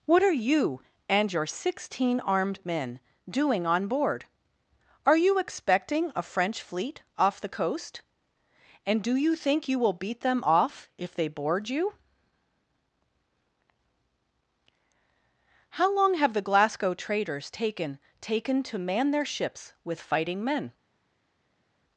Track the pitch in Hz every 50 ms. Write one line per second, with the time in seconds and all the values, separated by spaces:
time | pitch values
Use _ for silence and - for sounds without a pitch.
0 | _ - 320 370 381 403 339 247 214 240 302 311 247 160 131 - _ _ _ _
1 | _ - 190 202 214 202 180 160 156 - - - - 359 349 - - - - -
2 | 254 247 247 247 - - 190 190 190 196 196 - _ 175 170 160 135 123 120 127
3 | _ _ _ _ _ - 170 262 294 294 247 180 170 170 170 180 196 196 240 285
4 | 294 196 127 123 - _ _ _ _ _ _ _ _ _ _ _ _ _ _ _
5 | _ 269 311 320 339 381 392 381 359 - - - _ - 185 196 - - 294 311
6 | 339 311 - - 170 - - 190 180 196 220 - - - 180 180 208 269 - -
7 | - _ _ - 180 196 - - - 190 - - 185 170 254 330 - - - -
8 | _ _ _ _ _ _ _ _ _ _ _ _ _ - - _ _ 196 214 226
9 | 185 233 247 262 285 320 330 - - 285 285 320 - - 262 254 240 208 185 175
10 | 190 208 240 - - 254 254 247 - 151 160 170 185 190 - - - _ _ -
11 | 175 175 _ - 160 151 151 151 143 151 170 196 208 220 254 294 349 415 - _
12 | _ _ _ _ _ _ _ _ _ _ _ _ _ _ _ _ _ _ _ _
13 | _ _ _ _ _ _ _ _ _ _ _ _ _ _ _ _ _ _ _ _
14 | _ _ _ _ _ _ _ _ _ _ _ _ _ _ _ _ _ _ _ _
15 | _ _ _ _ _ _ _ _ _ _ _ _ _ _ - - 349 392 403 392
16 | 392 381 370 311 294 254 214 214 196 202 196 196 208 220 - - 214 185 180 -
17 | - - 208 208 208 175 143 139 - - - - 233 214 208 - 165 143 139 -
18 | _ _ _ _ - - 226 226 - - 262 269 254 - - 196 180 180 185 214
19 | 269 294 285 294 285 - - - 180 131 _ - - - _ _ _ 170 165 -
20 | - - 147 156 160 170 180 196 214 254 302 262 147 120 - _ _ _ _ _
21 | _ _ _ _ _ _ _ _ _ _ _ _ _ _ _ _ _ _ _